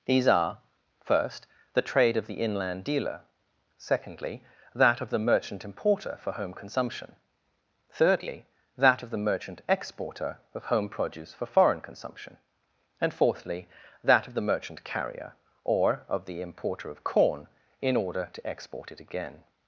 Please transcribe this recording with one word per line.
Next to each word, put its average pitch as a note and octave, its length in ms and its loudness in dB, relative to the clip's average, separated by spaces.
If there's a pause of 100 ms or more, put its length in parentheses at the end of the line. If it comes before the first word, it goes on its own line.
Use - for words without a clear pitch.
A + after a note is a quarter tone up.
These C3 200 4
are, F2+ 300 4 (460)
first, G2 420 0 (280)
the B2 100 2
trade A#2 340 4
of G#2 100 -2
the F#2 140 -8
inland G2 440 -2
dealer; B2+ 380 -4 (540)
secondly, F#2+ 640 -4 (300)
that A#2+ 280 4
of A#2 100 -6
the A#2 80 0
merchant G#2+ 460 0
importer G3 560 0
for G2 100 -4
home F#2+ 220 -6
consumption; - 640 -6 (760)
thirdly, - 560 0 (300)
that B2+ 260 6
of A#2 80 -12
the A#2 60 -2
merchant G2+ 520 -2
exporter E2 680 -4 (160)
of - 120 -8
home G#2 220 0
produce D#2+ 440 -6
for A#2 140 -8
foreign C3 340 4
consumption; - 560 -14 (640)
and, E3 120 0
fourthly, F#2 560 -2 (360)
that A#2+ 240 6
of A#2+ 60 -16
the G#2+ 120 -2
merchant E2+ 380 -4
carrier, A#1+ 480 -6 (320)
or A2 420 2
of F#2+ 200 -4
the F2 140 -8
importer F2+ 480 -6
of D2 140 -12
corn, D#2+ 460 2 (320)
in C3 160 2
order F2+ 340 -2
to - 160 -12
export - 460 -10
it D#2 80 -18
again. D#2 420 -8 (240)